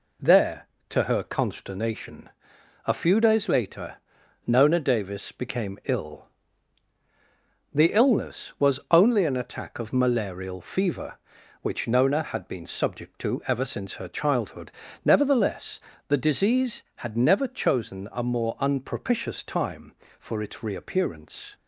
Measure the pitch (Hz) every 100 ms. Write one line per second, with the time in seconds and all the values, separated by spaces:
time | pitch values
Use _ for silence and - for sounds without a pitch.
0 | _ _ 135 190 104 80 - _ _ 131
1 | 110 113 - - 117 - - 98 113 107
2 | - 113 - _ _ - _ _ - -
3 | 165 214 220 220 - 139 101 - 90 -
4 | _ _ _ _ - 120 147 170 139 117
5 | 95 101 - - 123 123 104 98 - 120
6 | 76 73 - _ _ _ _ _ _ _
7 | _ _ _ _ _ _ _ 139 165 185
8 | 269 165 80 - - - 143 131 _ 170
9 | 220 226 165 127 120 - 87 - 110 127
10 | 127 117 101 90 92 92 - - 196 107
11 | 73 - _ - - _ - - - 123
12 | 135 147 - 110 - 92 82 - 135 -
13 | 87 _ 110 131 - 117 127 110 98 -
14 | 92 - 151 131 104 87 80 - - -
15 | - 190 269 262 170 - - - - -
16 | _ 143 151 139 202 254 262 - _ -
17 | 120 110 131 208 269 - 170 131 - 95
18 | 101 104 120 120 113 - 139 139 - -
19 | - 240 - - - 180 117 78 78 _
20 | - _ - 107 107 - 110 92 - 185
21 | 156 78 78 - - -